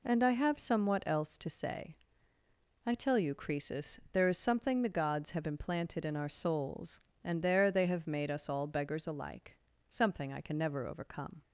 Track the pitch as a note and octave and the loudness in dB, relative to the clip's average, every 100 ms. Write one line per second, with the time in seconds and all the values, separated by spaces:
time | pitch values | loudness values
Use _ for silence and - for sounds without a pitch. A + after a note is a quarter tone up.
0 | - A#3 B3 A#3+ D4 D4 - A3 G3+ G3 | 2 4 4 4 2 2 2 2 4 2
1 | - D#3 D3+ - E3 - C#3 - - - | 2 0 0 -4 -6 -4 -4 -4 -10 -16
2 | _ _ _ _ _ _ _ _ - A#3+ | _ _ _ _ _ _ _ _ -4 0
3 | C4+ B3 D#3 C#3 - C#3+ - C#3 D3 - | 2 4 2 -2 -4 -4 -2 -6 -6 -10
4 | - F#3+ F#3 F3 - A#3+ - B3+ A#3+ F3 | -2 4 4 4 2 2 2 0 2 2
5 | D#3 D3+ D3+ E3+ D#3 D3 - F3 E3+ E3+ | 0 0 -2 -4 -4 -4 -2 -2 -2 -2
6 | D#3 D3 D3 - E3+ D#3 C3+ - E3+ - | -2 -2 -2 -2 0 0 -2 -6 -8 -10
7 | _ _ F3+ E3+ F3+ F#3 G3+ F#3+ F3+ F3+ | _ _ -4 0 4 4 4 4 2 0
8 | D#3+ D3 D3 D3 - C#3+ D3+ D3 C#3+ D#3 | -2 -2 -2 -2 -2 -2 -2 -2 -2 -4
9 | E3 D3 C#3 - - - _ _ _ - | -4 -6 -8 -10 -16 -20 _ _ _ 0
10 | A3 E3+ C#3 C#3 - D3+ D#3+ C#3+ A2+ - | 2 2 -6 -6 -4 -2 0 -2 -6 -8
11 | - - C#3 D#3 _ | -10 -8 -10 -12 _